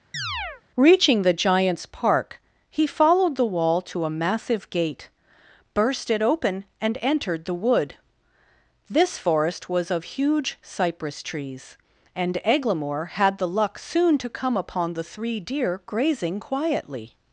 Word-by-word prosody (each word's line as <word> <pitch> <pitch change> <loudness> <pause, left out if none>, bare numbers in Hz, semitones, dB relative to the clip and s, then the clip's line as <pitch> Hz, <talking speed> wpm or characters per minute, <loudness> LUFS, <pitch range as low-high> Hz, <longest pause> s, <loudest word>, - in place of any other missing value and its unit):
Reaching 290 - +7
the 180 -1 +4
giant's 185 0 +2
park, - - 0 0.3
he 310 0 +1
followed 330 +1 +4
the 255 -2 +2
wall 170 -4 +1
to 175 -2 -4
a - - -2
massive 195 +7 -2
gate, 165 -5 -3 0.6
burst 230 +4 0
it 220 -1 +2
open, 215 - +1 0.2
and 220 +3 0
entered 220 - -1
the 180 - -4
wood. 235 +8 +1 1.0
This 355 +4 +3
forest 165 +1 0
was 180 +1 -1
of 170 -2 -1
huge 285 +5 -1
cypress 170 -5 -4
trees, 135 -4 -9 0.4
and 180 0 -1
Eglamour 175 - 0
had 195 0 +2
the 185 - -1
luck 205 +3 -1
soon 335 -3 +2
to 245 -2 -7
come 255 0 -2
upon 175 -2 -3
the 165 0 -5
three 220 +5 -6
deer 225 -4 -3
grazing 215 - -1
quietly. 240 - -4
195 Hz, 140 wpm, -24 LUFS, 170-260 Hz, 1.0 s, Reaching